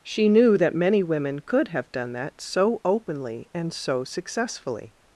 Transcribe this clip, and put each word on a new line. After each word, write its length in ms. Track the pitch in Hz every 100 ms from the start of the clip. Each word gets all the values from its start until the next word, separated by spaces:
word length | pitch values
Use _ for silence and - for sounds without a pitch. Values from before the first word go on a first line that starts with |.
She 260 | - - 214
knew 280 | 214 247 196
that 160 | 170
many 300 | 165 180 214
women 360 | 170 156 143 143
could 300 | - 247 294
have 220 | 165 -
done 220 | 131 123
that 280 | 120 135 -
so 400 | - 185 202 226
openly 680 | 180 214 202 147 127 117 -
and 200 | 170 165
so 300 | - - 127
successfully. 880 | 131 - - - 233 - 139 110 110 _ _